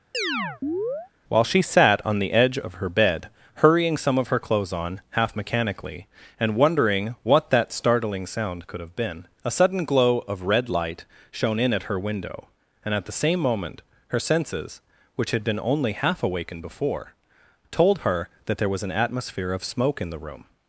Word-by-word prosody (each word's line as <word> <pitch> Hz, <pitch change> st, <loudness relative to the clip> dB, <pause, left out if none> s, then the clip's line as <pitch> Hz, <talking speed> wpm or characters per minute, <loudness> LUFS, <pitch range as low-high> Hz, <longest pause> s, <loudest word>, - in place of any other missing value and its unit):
While -, -, +4 dB
she 190 Hz, -, +4 dB
sat 105 Hz, -, +6 dB
on 105 Hz, -2 st, 0 dB
the 95 Hz, -, -2 dB
edge 125 Hz, +3 st, +5 dB
of 90 Hz, -9 st, -7 dB
her 95 Hz, +1 st, -5 dB
bed 85 Hz, -, +2 dB, 0.3 s
hurrying 165 Hz, 0 st, +6 dB
some 135 Hz, -2 st, +1 dB
of 125 Hz, -2 st, -1 dB
her 125 Hz, -1 st, +2 dB
clothes 105 Hz, -5 st, -1 dB
on, 85 Hz, +2 st, -5 dB
half 115 Hz, 0 st, 0 dB
mechanically, 105 Hz, 0 st, -4 dB, 0.3 s
and 110 Hz, -2 st, 0 dB
wondering 115 Hz, -7 st, +3 dB
what 155 Hz, 0 st, +4 dB
that 120 Hz, -3 st, +3 dB
startling 110 Hz, -6 st, 0 dB
sound 90 Hz, -4 st, -6 dB
could 90 Hz, -, -10 dB
have 85 Hz, +1 st, -14 dB
been, 90 Hz, -7 st, -5 dB, 0.2 s
a 120 Hz, -, -1 dB
sudden 185 Hz, +6 st, +3 dB
glow 125 Hz, -5 st, +4 dB
of 100 Hz, -2 st, -6 dB
red 115 Hz, +6 st, +2 dB
light 85 Hz, -1 st, -3 dB, 0.2 s
shone 110 Hz, -1 st, -1 dB
in 125 Hz, 0 st, +2 dB
at 100 Hz, -4 st, -1 dB
her 100 Hz, -4 st, -3 dB
window, 105 Hz, -1 st, -7 dB, 0.4 s
and 105 Hz, -, -2 dB
at 105 Hz, -3 st, -2 dB
the -, -, -10 dB
same 165 Hz, +4 st, +1 dB
moment 110 Hz, -, -2 dB, 0.3 s
her -, -, 0 dB
senses, -, -, -2 dB, 0.3 s
which -, -, -2 dB
had 115 Hz, -2 st, -1 dB
been 110 Hz, -1 st, -1 dB
only 125 Hz, -1 st, 0 dB
half 180 Hz, -, -1 dB
awakened 85 Hz, -2 st, -4 dB
before, -, -, -5 dB, 0.6 s
told 185 Hz, +2 st, +4 dB
her 90 Hz, -, -1 dB, 0.2 s
that -, -, -1 dB
there 105 Hz, -, 0 dB
was 95 Hz, 0 st, -3 dB
an 95 Hz, -, -5 dB
atmosphere 115 Hz, -4 st, -2 dB
of 95 Hz, -, -5 dB
smoke 135 Hz, +4 st, -1 dB
in 90 Hz, -, -4 dB
the 80 Hz, -1 st, -9 dB
room. 75 Hz, -3 st, -14 dB
110 Hz, 185 wpm, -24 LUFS, 95-125 Hz, 0.6 s, sat